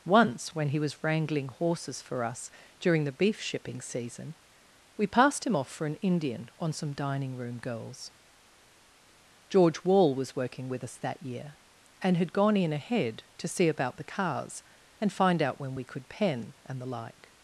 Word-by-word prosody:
Once, 215 0 +5
when 150 -2 0
he 155 +2 0
was 150 -2 -3
wrangling 155 -3 +1
horses 155 -1 -2
for 125 -1 -4
us 115 +1 -5 0.3
during 165 -4 +4
the 140 - -2
beef 195 +10 +2
shipping 125 - -5
season, 125 +4 -8 0.6
we 210 -2 +2
passed 275 +8 +5
him 255 - +2
off 135 -3 -1
for 160 - -5
an 150 0 -3
Indian 155 - -1
on 165 -3 -2
some 150 0 -5
dining 140 -2 -4
room 120 -1 -8
girls. 120 +1 -9 1.4
George 175 -4 +6
Wall 185 -6 +7
was 130 -1 -4
working 130 -1 -5
with 130 0 -5
us 125 - -9
that - - -6
year, 145 +4 -10 0.4
and 185 -2 +4
had 180 -2 0
gone 205 +1 +5
in 170 -5 +2
ahead 150 - -1
to - - -5
see 175 +1 +3
about 155 - 0
the - - -10
cars - - -4 0.4
and 210 -5 +1
find 185 -5 +4
out 150 - +1
when 135 -2 -7
we 130 -1 -6
could 125 +1 -12
pen 170 - -2
and 130 0 -8
the 125 - -10
like. 120 -3 -10
150 Hz, 180 wpm, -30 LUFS, 130-180 Hz, 1.4 s, Wall